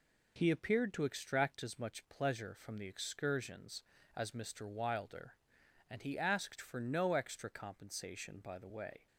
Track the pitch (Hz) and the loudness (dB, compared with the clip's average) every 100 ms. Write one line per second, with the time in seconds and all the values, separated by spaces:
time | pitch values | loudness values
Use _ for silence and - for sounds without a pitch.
0 | _ _ _ - 170 156 - 220 233 - | _ _ _ 4 4 4 4 4 4 2
1 | 143 - - 135 139 - 120 - 113 - | 0 0 2 4 4 2 -6 -4 -4 -4
2 | _ - 139 117 101 98 - 107 98 - | _ 0 2 2 -4 -8 -8 -6 -6 -4
3 | - - 147 139 - 95 95 - _ - | -6 0 2 2 0 -10 -10 -10 _ -20
4 | - - 113 120 110 - 104 104 117 113 | -12 -4 -2 -2 -6 -6 -6 0 2 2
5 | 101 85 - - _ _ - - _ 127 | -2 -10 -12 -18 _ _ -20 -20 _ -6
6 | 139 143 170 196 - - - 127 120 156 | -4 2 2 2 0 -8 -6 -2 2 4
7 | 185 156 - - - - 104 95 101 - | 6 4 2 -6 -8 -6 -8 -8 -8 -6
8 | 92 95 - 98 98 92 92 110 101 - | -6 -6 -8 -8 -8 -8 -6 -6 -6 -8
9 | _ | _